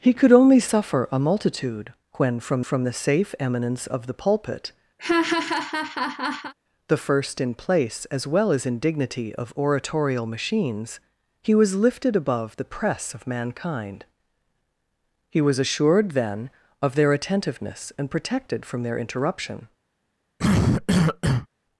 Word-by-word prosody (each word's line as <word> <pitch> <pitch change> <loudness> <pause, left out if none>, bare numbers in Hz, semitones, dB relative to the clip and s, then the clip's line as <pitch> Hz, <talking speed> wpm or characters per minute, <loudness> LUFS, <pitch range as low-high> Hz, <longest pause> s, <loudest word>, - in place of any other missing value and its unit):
He 250 +1 +6
could 265 +1 +6
only 260 +1 +11
suffer 210 - +1
a 130 - 0
multitude 135 - -1 0.2
when 125 -5 +1
from 125 +3 -2
from 125 0 -1
the 125 -1 -2
safe 150 +12 0
eminence 125 -2 -3
of 130 -2 -6
the 130 - -7
pulpit, 210 +2 -2 2.2
the 155 - +3
first 140 -1 -1
in 125 -3 -2
place 140 -5 -1
as 135 -2 -5
well 195 +9 +2
as 135 -2 +1
in 120 -2 -3
dignity 130 -8 -2
of 120 +1 -9
oratorial 145 -3 -1
machines, 115 - -3 0.4
he 220 - +2
was 215 -3 +5
lifted 245 +2 +2
above 120 - -1
the - - -6
press - - -4
of - - -16
mankind. 120 - -7 1.2
He 165 - +1
was 140 -2 +3
assured 160 - +3
then 115 -2 -3 0.3
of 140 -1 0
their 145 -1 +5
attentiveness 145 - -3
and 140 -1 -5
protected 255 - -4
from 125 -2 -6
their 120 0 -4
interruption. 120 - -5
140 Hz, 130 wpm, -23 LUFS, 120-185 Hz, 2.2 s, only